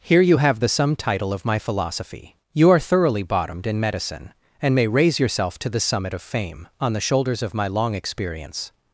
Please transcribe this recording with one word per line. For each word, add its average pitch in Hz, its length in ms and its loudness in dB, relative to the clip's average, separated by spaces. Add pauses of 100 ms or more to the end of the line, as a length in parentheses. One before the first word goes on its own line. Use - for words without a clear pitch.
Here 170 180 4
you 175 160 6
have 135 220 2
the 117 80 2
sum 147 280 0
title 98 360 -2
of 98 140 -6
my 110 140 0
philosophy; - 760 -6 (180)
you 156 160 6
are 170 100 6
thoroughly 147 420 0
bottomed 85 440 -4
in 107 140 -2
medicine, 95 540 -6 (280)
and 135 120 2
may 123 140 4
raise 143 320 2
yourself 104 400 0
to 123 100 -6
the 98 100 -2
summit 95 340 -2
of 90 80 -8
fame 90 460 -8 (120)
on 123 140 0
the 104 60 -2
shoulders 127 420 0
of 107 120 -6
my 104 140 -2
long 107 260 -2
experience. 85 800 -8 (220)